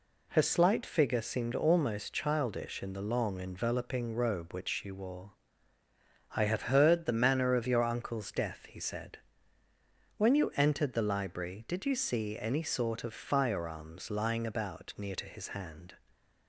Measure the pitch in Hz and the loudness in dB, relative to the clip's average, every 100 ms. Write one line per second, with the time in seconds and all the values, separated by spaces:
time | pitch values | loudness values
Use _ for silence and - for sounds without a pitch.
0 | _ _ _ - 147 - 180 226 - - | _ _ _ 2 2 4 4 4 0 2
1 | 135 123 - 127 117 123 156 175 135 104 | 4 2 0 -2 0 2 4 4 2 -2
2 | - - 147 156 123 95 - - 98 95 | -6 -4 0 0 0 -2 -8 -6 -6 -4
3 | 104 120 110 92 92 90 120 123 - 127 | 0 2 2 0 -4 -2 0 0 -2 -2
4 | 120 113 120 95 85 90 - - 98 95 | -2 0 0 0 -4 -6 -4 -6 -6 -8
5 | 95 92 98 _ _ _ _ _ _ _ | -8 -8 -12 _ _ _ _ _ _ _
6 | _ _ _ - 107 110 - 135 151 170 | _ _ _ 0 2 2 2 6 6 6
7 | 156 113 127 131 127 127 117 120 117 120 | 2 2 2 4 2 2 4 2 2 0
8 | - 113 101 - 104 - - 98 - 85 | -4 -6 -4 -2 -4 -6 -16 -10 -8 -8
9 | 82 - _ _ _ _ _ _ _ _ | -10 -16 _ _ _ _ _ _ _ _
10 | _ _ 220 285 - - 147 147 139 120 | _ _ 4 4 2 4 2 4 0 0
11 | 104 101 95 92 90 95 - 190 277 262 | 0 0 -2 -4 -6 -6 -6 -4 -2 -2
12 | - 117 107 107 113 139 156 - 117 110 | 0 -2 -2 -4 -2 -2 -2 -2 -2 -2
13 | 117 - - 139 131 95 85 80 78 82 | -6 -10 0 2 2 0 -2 -6 -10 -12
14 | - 104 110 117 113 110 104 85 - - | -4 -2 0 0 -2 -2 -4 -6 -12 -8
15 | 101 92 95 - - 101 85 78 87 - | -6 -6 -8 -12 -8 -8 -8 -12 -16 -20
16 | _ _ _ _ | _ _ _ _